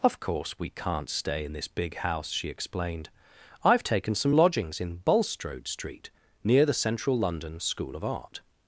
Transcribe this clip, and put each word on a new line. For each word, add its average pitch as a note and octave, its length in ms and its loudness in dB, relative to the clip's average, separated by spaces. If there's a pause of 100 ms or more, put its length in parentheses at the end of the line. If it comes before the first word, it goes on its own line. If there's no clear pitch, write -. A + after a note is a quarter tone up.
"Of - 160 4
course - 380 -4
we E2 120 -2
can't D#2+ 400 -2
stay D2+ 360 -2
in D2+ 80 -6
this D2+ 160 -6
big F2 280 -4
house," E2 340 -2
she - 180 -4
explained;" E2 640 -6 (540)
I've A#3 200 6
taken G#2+ 300 0
some C#3+ 200 2
lodgings D3+ 460 4
in F2 180 -4
Bulstrode F2+ 720 0
Street, - 440 -10 (340)
near C3 200 6
the D3 80 2
Central A#2+ 460 0
London E2 400 -2
School C#2 380 -4
of F#2+ 80 -6
Art." A2+ 360 -8 (280)